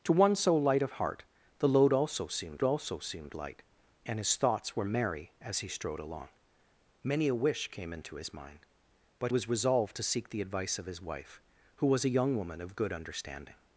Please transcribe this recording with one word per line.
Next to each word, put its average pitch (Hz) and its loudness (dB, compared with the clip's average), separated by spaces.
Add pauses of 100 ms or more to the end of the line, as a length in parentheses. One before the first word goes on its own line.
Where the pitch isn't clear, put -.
To 175 4
one 196 8
so 180 4
light 139 4
of 135 -2
heart - -4 (340)
the 147 4
load 135 8
also 135 0
seemed 80 -4
also 131 0
seemed 76 -10
light, 73 -10 (440)
and 113 -4
his - 0
thoughts 117 0
were 104 -2
merry 98 -2
as - -6
he 98 -6
strode 78 -6
along. 78 -10 (760)
Many 147 0
a 131 2
wish 139 0
came 85 -8
into 80 -12
his 73 -10
mind, 73 -14 (580)
but 123 0
was 117 0
resolved 117 2
to 113 -6
seek - -4
the 107 -4
advice 95 -4
of 87 -12
his 87 -10
wife, 78 -10 (360)
who 156 0
was 135 4
a 135 2
young 127 2
woman 85 -6
of 90 -8
good 101 -2
understanding. 76 -10 (240)